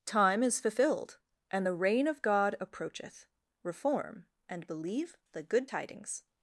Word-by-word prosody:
time 205 +1 +5
is 250 0 +4
fulfilled 300 - +1 0.3
and 190 -1 0
the 185 - +2
reign 200 - +3
of 305 -1 -1
God 205 -1 +4
approacheth: 190 0 -10 0.4
reform, 210 - -3 0.2
and 175 -3 -9
believe 190 - -5 0.2
the 160 - -8
good 235 - +1
tidings." - - -7
210 Hz, 140 wpm, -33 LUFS, 185-260 Hz, 0.4 s, time